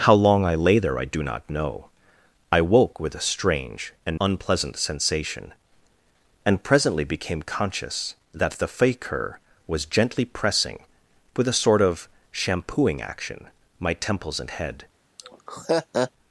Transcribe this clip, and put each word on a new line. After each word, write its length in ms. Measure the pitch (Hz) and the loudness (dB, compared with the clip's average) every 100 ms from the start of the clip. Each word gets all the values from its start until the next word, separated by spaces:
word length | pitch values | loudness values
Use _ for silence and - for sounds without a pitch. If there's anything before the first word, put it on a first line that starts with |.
"How 100 | - | 6
long 300 | 104 104 101 | 6 6 6
I 100 | 92 | 4
lay 240 | 80 87 110 | 2 4 4
there 180 | 92 64 | 2 -2
I 80 | |
do 160 | 65 78 | -4 -4
not 260 | 69 58 - | -4 -6 -6
know. 420 | 73 76 50 - _ _ _ _ _ _ | -4 -4 -6 -16 _ _ _ _ _ _
I 80 | 85 | 2
woke 380 | 85 117 101 - | 6 4 4 0
with 140 | 78 | -8
a 80 | - | -4
strange 720 | - - 101 76 64 50 - _ | -6 0 0 0 -4 -12 -14 _
and 160 | - 80 | -6 -2
unpleasant 600 | 98 92 - 92 67 - | 0 -2 0 -2 -2 -4
sensation, 760 | - 73 - 80 76 - 50 - _ _ _ _ _ _ _ _ - | -6 -2 -2 -2 -4 -10 -14 -20 _ _ _ _ _ _ _ _ 0
and 160 | 95 | 0
presently 400 | - 143 143 78 | 4 4 4 0
became 380 | 71 82 - 82 | -2 -4 -4 -6
conscious 720 | - - 101 - 60 - - - _ | -6 -4 -4 -4 -8 -8 -8 -12 _
that 200 | - 85 | -4 -4
the 160 | - 87 | -2 -6
fakir 680 | - 127 120 - 67 50 - _ _ - | 2 2 2 -6 -6 -6 -10 _ _ -4
was 200 | 80 76 | -4 0
gently 400 | - 120 - 120 | 2 2 0 -4
pressing, 580 | - 104 - - - _ _ _ _ _ - | -2 -2 0 -4 -8 _ _ _ _ _ -2
with 120 | 123 | 0
a 40 | |
sort 300 | 120 120 104 | 2 4 6
of 260 | 95 82 - _ _ | 4 2 -10 _ _
shampooing 720 | - - 90 - - 127 69 | -6 -2 -2 -2 0 0 0
action, 460 | 52 - - - - _ _ _ | -8 -10 -12 -12 -18 _ _ _
my 140 | 85 | -4
temples 460 | 85 - 98 78 71 | -2 -2 -4 -4 -8
and 120 | 64 | -10
head. 320 | - 78 67 - _ _ - - - - - - 165 - 123 127 _ _ | -8 -8 -8 -20 _ _ -20 -20 -20 -18 -14 -2 -2 0 -2 -2 _ _